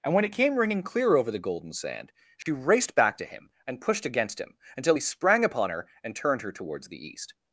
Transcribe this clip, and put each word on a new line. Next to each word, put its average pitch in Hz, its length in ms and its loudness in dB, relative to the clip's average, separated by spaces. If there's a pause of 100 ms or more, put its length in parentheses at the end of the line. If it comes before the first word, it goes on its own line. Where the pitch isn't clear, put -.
And 160 120 2
when 208 100 4
it 208 80 -6
came 277 220 2
ringing 214 280 0
clear 226 320 2
over 120 140 4
the 107 100 -4
golden 82 340 -6
sand, 58 380 -10 (260)
she - 140 -6
raced 156 440 2
back 110 220 4
to - 80 -8
him - 260 -18 (160)
and 127 140 -8
pushed 208 240 -2
against 120 360 -2
him, - 160 -10 (180)
until 156 200 4
he 147 80 2
sprang 214 420 2
upon 110 280 0
her 85 180 -8 (160)
and 113 100 -8
turned 135 260 -2
her 101 120 -8
towards 76 340 -10
the 76 180 -14
East. - 280 -16 (200)